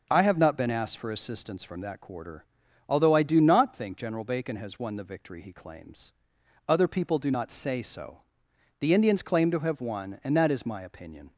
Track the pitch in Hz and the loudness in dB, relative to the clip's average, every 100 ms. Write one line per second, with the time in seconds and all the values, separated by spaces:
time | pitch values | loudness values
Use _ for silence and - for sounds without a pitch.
0 | _ 156 196 170 160 - 120 117 110 - | _ 4 4 4 2 4 -2 -2 -4 -8
1 | 113 107 - 113 - 95 - 87 101 - | -8 -8 -8 -10 -10 -12 -12 -10 -10 -12
2 | - 90 85 76 _ _ _ _ - 143 | -14 -14 -12 -16 _ _ _ _ -2 2
3 | 160 156 147 160 156 190 269 - 104 - | 6 4 4 6 8 6 4 -2 -10 -8
4 | 113 110 107 127 127 107 104 - 117 104 | -8 -6 -4 -6 -6 -10 -10 -8 -8 -8
5 | 95 95 - 85 95 - - 80 78 78 | -10 -14 -14 -16 -16 -18 -18 -16 -18 -20
6 | - _ _ _ _ _ - 165 180 185 | -20 _ _ _ _ _ -2 2 2 0
7 | 170 156 143 127 117 - 143 127 113 - | 0 0 0 -2 -4 -8 -6 -6 -8 -12
8 | 69 71 _ _ _ _ _ _ 147 190 | -14 -16 _ _ _ _ _ _ 2 4
9 | 220 196 - 170 165 165 160 151 120 104 | 4 2 2 2 2 0 -2 -4 -6 -6
10 | 98 98 135 151 160 135 113 104 92 - | -8 -10 0 2 2 0 -4 -8 -12 -14
11 | 85 78 76 | -16 -14 -18